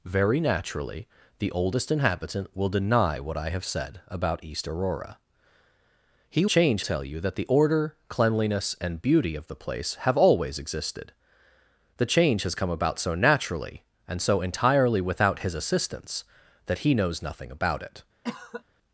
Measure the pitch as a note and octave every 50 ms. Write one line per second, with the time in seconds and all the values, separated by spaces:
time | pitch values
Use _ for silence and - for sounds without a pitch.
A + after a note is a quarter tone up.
0 | _ F#2 F2 G2 G2 G#2 A#2+ D#3+ D#3+ C#3 G2 D#2 - - - D2+ C#2+ A#1 G#1 D2+
1 | - _ _ _ _ _ _ _ G#2 F#2 - F2+ F2+ F#2+ G2+ B2+ - - D#3 D3+
2 | C#3 G#2+ F2+ - - - - G2+ F#2+ - _ F#2+ G2 G2 F#2 G2+ G2 G2+ A#2 A#2+
3 | G2+ E2 C#2+ B1+ C#2 D2 D#2 D2+ D2+ E2 F2 F#2 - - - E2 C#2 C#2+ - -
4 | _ - F#2 F2 F#2 E2 E2 - - D#2 D2+ - - - D#2+ E2+ F#2+ F#2 E2+ -
5 | - - - _ _ _ _ _ _ _ _ _ _ _ _ _ _ _ _ _
6 | _ _ _ _ _ _ - D3+ F#3 G#3 - E3+ F3 D3+ A2 G2 - - F2 C#2+
7 | C#2 C2+ D2 D#2+ E2+ F#2+ - - - - B2 C#3+ D3+ D3 D#3+ D#3 D3+ D#3 - _
8 | _ _ - - A2+ A2+ A2 A2 A2 G#2+ G#2 G2 - - - _ - F2+ E2+ D#2+
9 | - B2 D#3+ E3 - E2+ D2+ D2 - - - - - - B1 A#1+ - - - -
10 | - B2+ C3 E3 F3 F#3+ C3 E2+ D#2+ C#2+ C#2 D2+ C#2 - - D#2 D2+ - - -
11 | - - _ _ _ _ _ _ _ _ _ _ _ _ _ _ _ _ _ -
12 | B2 A#2 - E3 F3 D#3 A#2 G2 - F#2 - - G2 F2+ E2+ D#2+ F2 D#2+ - -
13 | - F#2 E2 F2 G#2 C#3+ D3+ C3+ - - F2 D2+ A1+ - - - _ _ _ _
14 | _ - F#2 F#2 - - G#2 F#2 F2+ F#2 F2 - A#2+ B2+ C#3 C#3+ B2+ A#2+ A2+ G2
15 | F2+ F2+ F2 - G#2+ G2 F#2 - - F#2+ E2 D2+ - - F3+ F3+ - - - B1+
16 | - - - - - _ _ _ _ _ _ _ _ - F#2 - - D3+ C#3 A2
17 | F#2+ F2 E2 - - C#2+ C#2+ - C2+ A#1+ B1+ D#2+ F2+ F2+ D2+ C2+ - - _ -
18 | _ _ _ _ _ A#3+ - - - - - - _ _ _ _ _ _